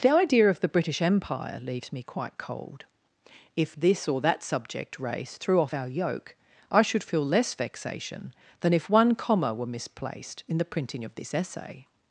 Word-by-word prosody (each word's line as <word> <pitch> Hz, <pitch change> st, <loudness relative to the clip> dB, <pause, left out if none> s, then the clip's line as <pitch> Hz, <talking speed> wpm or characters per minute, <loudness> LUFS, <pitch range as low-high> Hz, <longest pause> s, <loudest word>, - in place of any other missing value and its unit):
The 255 Hz, -, +7 dB
idea 280 Hz, -, +7 dB
of 195 Hz, 0 st, 0 dB
the 180 Hz, -, 0 dB
British 165 Hz, -4 st, +1 dB
Empire 190 Hz, +3 st, 0 dB
leaves 125 Hz, -1 st, -7 dB
me 135 Hz, -3 st, -7 dB
quite -, -, -8 dB
cold. -, -, -10 dB, 0.7 s
If 160 Hz, -1 st, 0 dB
this 175 Hz, +3 st, +3 dB
or 135 Hz, -3 st, 0 dB
that -, -, +2 dB
subject -, -, -5 dB
race -, -, -6 dB
threw 185 Hz, -2 st, +3 dB
off 150 Hz, -2 st, 0 dB
our 135 Hz, -3 st, -3 dB
yoke, 175 Hz, +9 st, -4 dB, 0.4 s
I 210 Hz, -, +8 dB
should 220 Hz, 0 st, 0 dB
feel 160 Hz, -5 st, 0 dB
less 210 Hz, -, +2 dB
vexation -, -, -7 dB, 0.2 s
than 175 Hz, 0 st, +3 dB
if 170 Hz, +3 st, +1 dB
one 225 Hz, +2 st, +7 dB
comma 185 Hz, -, +1 dB
were 120 Hz, +2 st, -4 dB
misplaced 120 Hz, -1 st, -9 dB
in 165 Hz, -, -1 dB
the 170 Hz, 0 st, -1 dB
printing 135 Hz, -7 st, -5 dB
of 110 Hz, -, -11 dB
this -, -, -10 dB
essay. -, -, -6 dB
170 Hz, 185 wpm, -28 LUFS, 130-200 Hz, 0.7 s, I